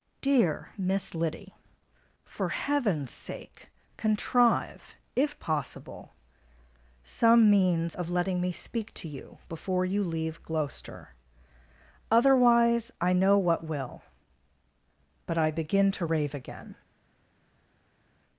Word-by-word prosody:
Dear 245 - +2
Miss 190 -1 -1
Liddy! 165 +5 -4 0.7
for - - -4
Heaven's 205 - -1
sake, - - -8 0.3
contrive, 230 +2 +1 0.2
if 290 +3 0
possible, 150 -4 -5 0.9
some 230 - +5
means 175 -5 +2
of 175 -2 -5
letting 180 +1 0
me 180 0 0
speak 225 +5 -5
to - - -4
you 145 -3 -11
before 185 +3 -2
you 200 +2 0
leave 160 -2 -4
Gloucester; 155 -3 -5 1.0
otherwise, 235 -1 +4
I 180 +1 +2
know 190 +2 +4
what 170 -4 +1
will 145 -5 -6 1.2
But 165 - -3
I 155 -1 +2
begin 180 +6 +1
to 185 - -2
rave 155 -3 -1
again. 135 -3 -10
185 Hz, 105 wpm, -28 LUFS, 160-225 Hz, 1.2 s, some